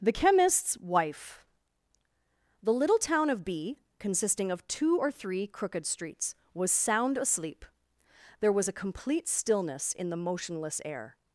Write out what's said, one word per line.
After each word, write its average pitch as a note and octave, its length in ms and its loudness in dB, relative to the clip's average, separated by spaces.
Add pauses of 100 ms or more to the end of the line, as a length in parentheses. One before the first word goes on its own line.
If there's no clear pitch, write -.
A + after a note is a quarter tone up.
THE G#3 80 6
CHEMIST'S F#4 720 4
WIFE E3+ 640 -2 (1160)
THE G#3+ 100 2
little D4 260 4
town D#4 320 2
of G3+ 140 -2
B, F3+ 340 -6 (200)
consisting G3 500 0
of F3+ 200 -4
two D#4+ 280 0
or D4 160 0
three G3 380 -6
crooked F#3 380 -6
streets, - 500 -8 (180)
was F3+ 160 -2
sound A#3+ 460 2
asleep. - 480 -4 (760)
There G#3 100 4
was G3 160 2
a F#3+ 60 -6
complete B3+ 520 -4
stillness F3 680 -2
in F3+ 160 -4
the E3+ 80 -4
motionless E3+ 680 -4
air. B2+ 320 -10 (180)